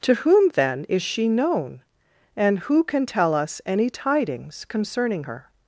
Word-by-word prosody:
To 255 Hz, -, +4 dB
whom 375 Hz, -, +5 dB
then 135 Hz, +2 st, 0 dB
is 185 Hz, -, 0 dB
she 225 Hz, +4 st, -1 dB
known, 255 Hz, +10 st, -1 dB, 0.5 s
and 200 Hz, -2 st, +2 dB
who 295 Hz, -, +2 dB
can 280 Hz, -4 st, -1 dB
tell 175 Hz, -9 st, +1 dB
us 150 Hz, +1 st, -3 dB
any 210 Hz, +6 st, 0 dB
tidings 250 Hz, -, -3 dB
concerning 215 Hz, -, -3 dB
her? 115 Hz, -4 st, -13 dB
220 Hz, 160 wpm, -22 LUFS, 170-270 Hz, 0.5 s, whom